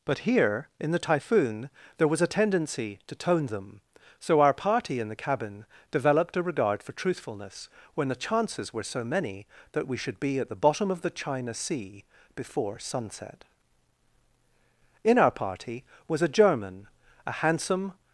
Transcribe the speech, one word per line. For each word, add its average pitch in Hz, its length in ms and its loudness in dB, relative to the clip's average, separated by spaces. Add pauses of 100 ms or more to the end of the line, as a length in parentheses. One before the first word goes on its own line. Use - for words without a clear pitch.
But 143 140 -2
here 151 480 2 (120)
in 151 120 -2
the 170 80 0
typhoon 143 680 2 (280)
there 160 100 4
was 151 140 2
a 175 60 4
tendency 165 800 -2
to - 80 -12
"tone" 165 320 0
them, 101 340 -8 (380)
so 160 200 4
our 143 140 8
party 202 460 0
in 110 100 -4
the 110 60 -8
cabin 107 500 -4 (260)
developed 147 460 2
a 180 60 0
regard 131 380 0
for - 100 -14
truthfulness - 800 -8 (260)
when 143 120 -2
the 127 80 0
chances 220 580 -2
were 110 100 -4
so - 200 -6
many 117 440 -4 (260)
that 151 140 -2
we 127 100 -4
should 117 220 -8
be 139 200 -2
at 120 100 -4
the 110 60 -8
bottom 151 360 2
of 175 100 -4
the 180 80 -2
China 127 440 -6
sea 101 500 -8 (320)
before 117 420 -6
sunset. - 680 -10 (1600)
In 233 140 6
our 147 140 6
party 113 520 -8 (240)
was 156 140 0
a 175 60 2
German, 110 580 4 (400)
a 120 60 -4
handsome 185 640 -2 (200)